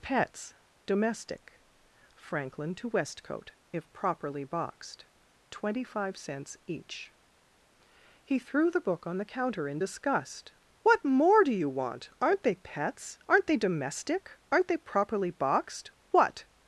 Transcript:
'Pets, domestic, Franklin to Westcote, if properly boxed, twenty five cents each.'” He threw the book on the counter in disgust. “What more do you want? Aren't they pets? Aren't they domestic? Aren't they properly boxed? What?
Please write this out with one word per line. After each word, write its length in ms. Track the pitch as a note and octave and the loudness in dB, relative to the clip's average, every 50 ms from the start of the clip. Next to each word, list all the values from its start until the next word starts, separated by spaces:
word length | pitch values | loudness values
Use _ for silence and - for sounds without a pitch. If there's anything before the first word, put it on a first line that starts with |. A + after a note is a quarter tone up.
'Pets, 520 | - - C4+ A#3+ E3 - - - - - - _ _ _ _ _ _ | -4 0 0 0 0 0 -4 -18 -18 -18 -20 _ _ _ _ _ _
domestic, 760 | - G3 G3+ G#3+ A3+ G#3+ - - - - - _ - - _ _ _ _ _ _ _ _ _ - _ _ | -2 0 2 2 0 -2 -4 -8 -12 -12 -12 _ -20 -20 _ _ _ _ _ _ _ _ _ -20 _ _
Franklin 580 | - - - F3+ D3+ C#3 C3 - - D3 D#3+ F#3 | -20 -10 -6 -4 -4 -4 -6 -8 -8 -8 -6 -6
to 140 | - - A#3 | -6 -6 -2
Westcote, 600 | - F#3+ D3+ - - - - - - - - - _ _ _ _ | 0 0 0 -2 -8 -16 -10 -10 -10 -10 -10 -16 _ _ _ _
if 200 | - E3 - _ _ | -10 -10 -10 _ _
properly 500 | - - F#3 E3 - - C#3+ C#3+ D3 C#3 | -2 -2 -2 -2 -2 -6 -8 -8 -8 -8
boxed, 640 | C3+ - E3+ D3+ - - _ - - - - - _ _ _ _ _ _ _ _ _ | -6 -6 -6 -6 -6 -10 _ -18 -18 -18 -20 -20 _ _ _ _ _ _ _ _ _
twenty 340 | - - - G#3 G#3+ B3+ B3 | -12 -6 -6 -4 -4 -4 -6
five 340 | - - G#3+ G3+ F#3+ F#3 | -6 -6 -4 -4 -4 -6
cents 400 | - - - C#3 C#3 C#3 - - _ _ | -10 -12 -12 -10 -10 -12 -14 -16 _ _
each.'” 460 | - E3 - - - - - - - _ _ _ _ _ _ _ _ _ _ _ _ _ _ _ _ _ _ _ - _ _ _ | -10 -10 -10 -10 -14 -14 -14 -16 -18 _ _ _ _ _ _ _ _ _ _ _ _ _ _ _ _ _ _ _ -20 _ _ _
He 160 | - C#4 B3 | -2 -2 -2
threw 320 | - - - C#4+ D#4+ E4+ | -2 0 0 2 2 4
the 100 | E4 F4+ | 2 0
book 240 | - G3+ F3 - - | 0 0 -2 -2 -4
on 120 | E3+ F3 | -6 -6
the 80 | F#3 G#3 | -6 -6
counter 420 | - - C4 B3+ B3+ A3+ F3+ D3 | -6 -4 -4 -2 -2 -2 -2 -4
in 120 | C#3+ C#3+ | -4 -2
disgust. 760 | D3+ F#3+ F#3+ - - - C#4+ C4 E3+ C3+ - - - - - _ _ _ _ _ _ | -2 -4 -4 -4 -6 -2 0 0 0 -2 -4 -16 -18 -18 -20 _ _ _ _ _ _
“What 220 | _ A4 A#4 A4 - | _ 4 4 6 4
more 380 | C#4+ C4 C4 D4+ F4+ G#4 A4 F#4+ | 2 4 6 8 8 8 8 8
do 80 | C#4+ | 6
you 160 | A3+ F#3+ D3+ C#3+ | 4 2 0 0
want? 420 | C3 C3+ C3 A#2+ B2+ B2 - - - _ | 0 -2 -2 -2 -4 -8 -14 -18 -6 _
Aren't 220 | - D4+ G4 G4 | 2 2 2 2
they 140 | - B3+ F3 | 2 -2 -2
pets? 640 | - _ - - D3+ D3 F#3+ - - - - - _ _ - | -2 _ -12 -6 -4 -4 -4 -4 -6 -16 -16 -16 _ _ 4
Aren't 180 | E4 G4+ F#4+ | 4 4 4
they 100 | - D#4 | 4 2
domestic? 840 | A#3 G#3+ G#3 F3 D3+ C3 C#3 - - - - D#4+ F#4+ _ - - _ _ _ | 2 2 0 0 0 -2 -4 -6 -6 -4 -4 -4 -4 _ -10 -20 _ _ _
Aren't 180 | C4+ E4 F#4 - | 2 2 2 2
they 80 | F4 | -2
properly 540 | D#4+ _ - - G3+ G3+ - A3+ G3+ F#3+ F3+ | -4 _ -2 0 0 0 0 0 -2 -2 -4
boxed? 600 | E3 _ C#3 C3+ D#3+ G#3+ - - - - - - _ _ _ _ | -2 _ 0 2 2 0 0 -4 -16 -16 -16 -18 _ _ _ _
What? 340 | - F4+ A3+ - - - - _ _ _ _ | 6 6 6 6 2 -10 -20 _ _ _ _